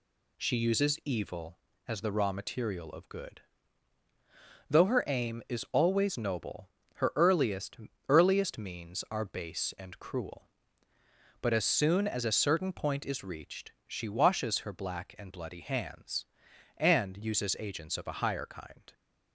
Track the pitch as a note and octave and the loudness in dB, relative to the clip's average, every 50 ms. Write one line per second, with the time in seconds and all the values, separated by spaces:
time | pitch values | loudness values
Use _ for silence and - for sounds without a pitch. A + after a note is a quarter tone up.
0 | _ _ _ _ _ _ _ _ - - B2+ A#2 A#2 A#2 A2+ A#2 C#3+ D3 C#3+ - | _ _ _ _ _ _ _ _ -2 -2 0 2 2 2 4 4 2 0 0 -2
1 | _ D3 B2+ A2 G2+ - F2+ F2 D#2+ D#2+ E2+ _ _ _ _ _ _ - A#2 G2+ | _ -2 0 0 -2 -2 -4 -6 -6 -8 -12 _ _ _ _ _ _ -8 -6 -2
2 | G2+ G#2+ G2 G#2+ G2+ G2 F#2 G2 - - - B2+ A#2+ A2 F#2+ F2 E2 D#2+ - E2 | -2 -2 2 2 2 2 0 -2 -6 -4 -4 -2 -2 -2 -2 -4 -6 -8 -10 -12
3 | - _ - F2+ C#2+ - - - _ _ _ _ _ _ _ _ _ _ _ _ | -12 _ -10 -10 -10 -10 -12 -18 _ _ _ _ _ _ _ _ _ _ _ _
4 | _ _ _ _ _ _ _ - - - - - _ _ C3+ D#3 F#3 F#3+ A#3+ B3 | _ _ _ _ _ _ _ -20 -20 -20 -20 -20 _ _ 6 6 6 8 4 2
5 | - - C#3 B2 A#2+ A#2 A2+ A#2 - - B2+ A2+ - _ - C3 D#3 F3+ F#3+ G3 | 2 2 0 0 0 -2 -4 -6 -6 -4 -6 -6 -4 _ 2 4 4 4 4 2
6 | G3 G3+ - - A2 G2+ F#2 F2 - D2+ - - G#2 _ _ _ _ _ _ - | 0 0 -2 -2 -2 -2 -2 -2 -4 -8 -10 -10 -14 _ _ _ _ _ _ -2
7 | C3 A#2+ - C#3+ E3+ F#3 F#3+ E3 C3+ A2 G2 F#2+ - - - - A2 - _ _ | -2 0 4 4 4 6 6 4 4 2 0 -4 -6 -10 -12 -14 -16 -16 _ _
8 | _ - C#3 D#3+ F3+ F#3+ F#3+ G3 G3 - - - G#2 F#2+ F2 F2 E2+ E2+ E2+ - | _ 6 8 8 8 8 6 4 2 0 -4 -6 -6 -6 -8 -8 -10 -8 -8 -10
9 | - _ A2 G#2+ A2 G2+ - F#2+ E2+ E2 F2 - - - - - F#2+ F#2 F2+ _ | -8 _ -4 -4 -4 -2 -4 -6 -6 -6 -6 -6 -6 -6 -6 -8 -10 -12 -12 _
10 | - - - B2+ G2+ E2 - - _ _ _ _ _ _ _ _ _ _ _ _ | -10 -4 -4 -4 -4 -4 -10 -14 _ _ _ _ _ _ _ _ _ _ _ _
11 | _ _ _ _ - - _ _ - A#2 A2+ A2+ - - - - D3 D#3 E3+ F#3+ | _ _ _ _ -20 -20 _ _ 0 2 2 2 2 2 2 4 4 4 4 4
12 | G3+ G3+ - B2+ A#2+ A2+ - - - C#3+ D3+ E3 F#3 F#3+ F3+ - - D3 C#3 C#3+ | 2 0 -2 0 0 2 2 2 4 4 2 2 0 -4 -4 -2 0 0 0 0
13 | - C#3 C3+ - - F#2+ E2+ D#2 - _ - - - - _ _ _ _ - - | -2 -4 -6 -4 -4 -6 -6 -6 -8 _ -12 -12 -12 -14 _ _ _ _ -8 -6
14 | - G#2+ G2+ A#2 C#3+ F3+ - - - A2+ - - - G#2+ F#2 - F#2+ F#2 F2+ F2+ | -4 -4 2 4 4 4 4 2 -2 -2 -2 -2 -4 -6 -6 -4 -4 -4 -4 -4
15 | F2+ - - - G2+ F#2+ - F2+ E2 E2 F2 F2 - - C3+ B2 F#2+ D2+ C#2+ - | -6 -8 -12 -12 -12 -10 -8 -8 -8 -8 -8 -10 -8 -4 -4 -4 -4 -6 -12 -14
16 | - - - - - _ _ _ _ - - - - _ _ - D3 F3 E3+ B2+ | -14 -8 -8 -8 -8 _ _ _ _ -20 -20 -20 -20 _ _ 2 4 4 4 4
17 | G2+ F#2+ F#2+ G2+ G#2+ A2 G#2+ - G#2 F#2+ - - G#2+ G#2 F#2+ - D#2 E2+ - F#2 | 2 -2 -6 -4 -2 0 0 0 0 0 -2 -2 -4 -6 -6 -8 -6 -6 -6 -6
18 | F2+ - - - A#2+ A2 G2 C#2+ C#2 - - - - - - - _ - _ _ | -4 -6 -4 -2 -2 0 0 -2 -6 -8 -10 -14 -14 -14 -18 -18 _ -20 _ _
19 | _ _ _ _ _ _ | _ _ _ _ _ _